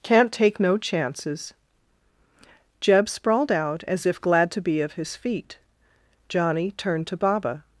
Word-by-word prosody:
"Can't 235 0 +6
take 210 -2 +3
no 190 -1 +3
chances." 155 - -4 1.3
Jeb 200 +1 +5
sprawled 230 +6 +1
out 155 +1 -1
as 185 -1 -2
if 180 - -1
glad 170 -1 +4
to 210 - -4
be 165 -4 0
of 150 0 -4
his 160 -1 -7
feet. 245 -1 -7 0.7
Johnny 170 0 0
turned 170 -5 -3
to 185 - -6
Baba. 195 -5 -1
180 Hz, 145 wpm, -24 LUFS, 160-210 Hz, 1.3 s, Can't